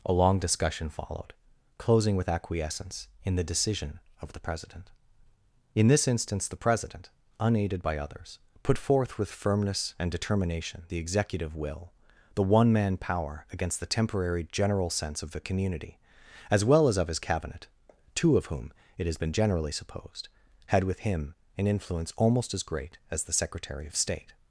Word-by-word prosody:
A 95 - +1
long 90 +2 +6
discussion 80 -3 0
followed, 75 - -10 0.4
closing 110 -3 +4
with 90 -1 -1
acquiescence 85 +2 -4 0.2
in 95 - -1
the 90 - +1
decision 85 -2 -1 0.2
of - - -13
the - - -13
President. 80 -2 -9 0.9
In 110 +1 +7
this 145 +1 +7
instance 115 -5 0
the - - -11
President, 115 -2 -1 0.3
unaided 105 -5 +1
by 80 -2 -1
others, 75 - -11 0.2
put 135 - +2
forth 135 -4 +2
with 105 -2 -1
firmness 100 -2 0
and 85 +1 -1
determination 85 -1 -2
the 85 - -6
executive 85 -2 -2
will 80 +3 -8 0.4
the 100 - +2
one 110 +4 +7
man 100 -4 +3
power 80 -4 -5
against 90 -2 -3
the 85 - -9
temporary 90 -7 0
general 100 -3 +1
sense 80 -1 -2
of 80 - -10
the 90 - -8
community, 95 -3 -4 0.5
as 105 -1 +5
well 150 +6 +8
as 115 -7 +3
of 90 -2 +1
his 80 -2 -1
Cabinet, - - -4 0.5
two - - +6
of - - -1
whom, - - -8 0.3
it 95 - -3
has 80 -2 -2
been 80 -1 -3
generally 85 -7 +1
supposed, - - -9 0.4
had 95 -1 +4
with 95 -1 -3
him 85 -8 -3 0.2
an 100 +1 +1
influence 90 -5 -2
almost 115 0 +3
as 95 - -2
great - - -8
as - - -1
the - - -10
Secretary 75 - -1
of - - -7
State. - - -1
95 Hz, 170 wpm, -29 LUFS, 85-105 Hz, 0.9 s, well